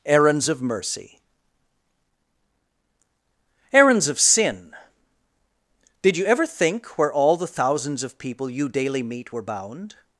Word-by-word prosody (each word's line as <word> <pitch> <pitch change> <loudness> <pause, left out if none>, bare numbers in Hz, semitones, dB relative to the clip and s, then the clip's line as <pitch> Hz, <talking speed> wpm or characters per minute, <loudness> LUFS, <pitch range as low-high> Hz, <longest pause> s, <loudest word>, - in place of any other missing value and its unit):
Errands 150 0 +3
of 160 -5 -3
mercy 125 -3 -7 2.5
errands 265 - +7
of 145 - -5
sin 205 - +4 1.3
did 190 -2 +3
you 190 - -2
ever 235 +11 +2
think 225 - -4
where 150 -2 +1
all 145 +3 +3
the 180 +1 -7
thousands 145 -3 -3
of 130 - -12
people 130 0 -9
you 140 +3 -5
daily 135 0 -4
meet 120 0 -12
were 115 -1 -8
bound? 110 - -12
145 Hz, 125 wpm, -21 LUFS, 130-180 Hz, 2.5 s, errands